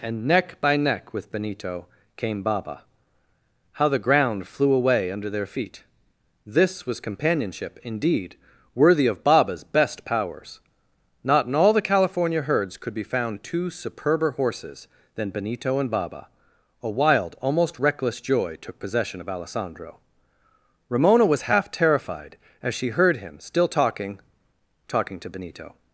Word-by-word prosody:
And 115 0 -6
neck 175 +3 +3
by 145 0 +3
neck 140 -3 -1
with - - -8
Benito 100 -4 -7 0.3
came 110 -4 -4
Baba. 105 -1 -4 0.9
How 150 - +2
the 140 -3 +1
ground 125 -9 +2
flew 140 +5 +2
away 125 -8 +3
under 105 +2 -6
their 105 0 -3
feet! - - -8 0.6
This 180 - +1
was 120 - -4
companionship, 115 - -3
indeed, 110 - -2 0.4
worthy 150 +2 +6
of 120 - -1
Baba's - - +5
best - - +1
powers. - - -4 0.6
Not - - +4
in 125 - -6
all 175 +8 +6
the 215 -1 +2
California 180 -4 +2
herds 100 -10 -1
could 115 - -9
be 110 - -4
found 115 -4 -3
two 175 +1 -3
superber 160 -2 -2
horses 125 -4 -4 0.3
than 110 -2 -5
Benito 115 +6 -3
and 135 -3 -1
Baba. 110 - -5 0.5
A 115 - -5
wild, 145 +8 +3
almost 150 +3 0
reckless 130 -4 0
joy 110 -12 0
took - - -15
possession 100 -2 -3
of 90 - -14
Alessandro. 90 -1 -8 0.9
Ramona 195 - +6
was 150 -6 +2
half 200 - +2
terrified 155 -5 0 0.2
as - - -2
she 125 - -3
heard 175 +4 +4
him 85 -8 -14
still 175 - +1
talking, 100 - -1 0.7
talking - - -2
to - - -11
Benito. 90 -4 -13
125 Hz, 145 wpm, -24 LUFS, 105-155 Hz, 0.9 s, worthy